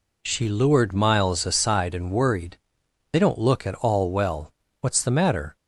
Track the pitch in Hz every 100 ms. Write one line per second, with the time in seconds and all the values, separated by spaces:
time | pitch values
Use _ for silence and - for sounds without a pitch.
0 | _ _ - - 113 104 135 143 110 95
1 | 107 107 92 87 92 - 113 104 90 90
2 | 90 101 131 101 85 - _ _ _ _
3 | _ 165 190 - 113 127 - - 117 101
4 | 92 95 98 76 80 _ _ _ 131 -
5 | - 131 185 95 76 _